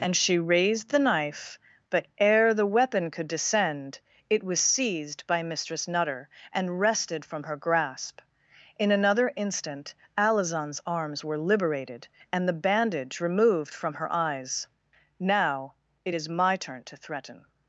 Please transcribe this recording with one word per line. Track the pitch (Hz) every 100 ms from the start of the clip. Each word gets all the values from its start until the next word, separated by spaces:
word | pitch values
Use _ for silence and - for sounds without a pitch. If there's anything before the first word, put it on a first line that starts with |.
And | 185
she | 180 - 175
raised | 165 175 190 220 214
the | 285
knife, | 269 170 147 - - - _ _ _
but | 180 - -
ere | 202 220 226
the | 214
weapon | 202 214 254 202 170
could | 165 160
descend, | 165 - 214 180 143 135 - _ _ _
it | 214
was | 190 175
seized | - - 247 170 147 147 -
by | 170
Mistress | 165 156 - 165 -
Nutter, | 175 165 127 143 - -
and | - 185 180
wrested | 208 220 - 160
from | - 156
her | 147
grasp. | 147 170 165 143 135 - - _ _ _ - - -
In | 208
another | 202 202 208 247
instant, | - 202 - 156 139 - - _ -
Alizon's | 214 214 175 165 147 143 -
arms | 170 151 147
were | 156 151
liberated, | 165 214 170 143 131 120 - _ -
and | 180 180
the | 165
bandage | 190 208 226 160 131 -
removed | 170 185 226 175 147
from | - 165
her | - 160
eyes. | 170 160 139 131 - - _ _ _ _ _
"Now | 185 202 165 139 135 _ _ _
it | 185
is | 165 151
my | 170 185 190
turn | - 131
to | - 147
threaten. | - 143 - 117 _ _